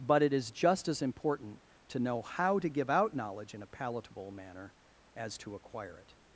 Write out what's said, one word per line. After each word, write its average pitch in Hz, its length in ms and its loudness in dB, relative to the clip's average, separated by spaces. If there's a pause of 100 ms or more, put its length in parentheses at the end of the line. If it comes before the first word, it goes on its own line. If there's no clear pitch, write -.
But 147 220 6
it 143 100 6
is 131 160 0
just 180 380 4
as 151 160 -2
important 131 580 -4 (280)
to 135 100 -4
know 120 240 0
how 185 340 2
to 185 120 0
give 135 200 0
out 180 260 4
knowledge 104 380 -4
in 104 80 -10
a 101 60 -12
palatable 117 640 -6
manner 95 420 -12 (420)
as 113 220 -8
to 107 160 -10
acquire 95 460 -10
it. - 160 -20 (200)